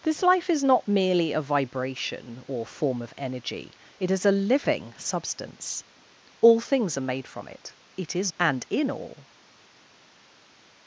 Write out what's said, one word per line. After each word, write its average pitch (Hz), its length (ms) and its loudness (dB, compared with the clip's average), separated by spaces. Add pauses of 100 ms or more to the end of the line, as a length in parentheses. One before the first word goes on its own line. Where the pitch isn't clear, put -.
This 311 200 0
Life 359 260 2
is 302 140 2
not 269 240 4
merely 185 440 2
a 156 100 0
vibration, 131 1040 -4
or 120 180 -4
form 123 380 -2
of 117 160 -12
energy; 127 540 -8 (260)
it 180 100 -2
is 190 160 0
a 202 60 8
Living 196 680 0
Substance. - 880 -8 (580)
All 233 180 10
things 226 380 0
are 135 40 -2
made 131 260 -4
from - 200 -12
it; - 260 -16 (240)
it - 180 -6
is 190 240 -2
And 143 320 0
in 262 180 0
all. 131 360 -8 (1600)